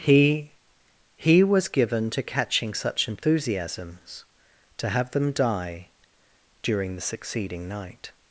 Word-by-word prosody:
He 150 0 +5 0.6
he 165 +4 +7
was 195 -1 +3
given 115 -3 0
to - - -3
catching - - -1
such - - -1
enthusiasms, 90 - -3 0.5
to - - -3
have 125 0 -1
them 145 +1 0
die 90 -10 -2 0.7
during 95 -4 -2
the 90 - -5
succeeding 95 -6 -6
night. 100 -2 -11
115 Hz, 115 wpm, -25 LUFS, 90-145 Hz, 0.7 s, he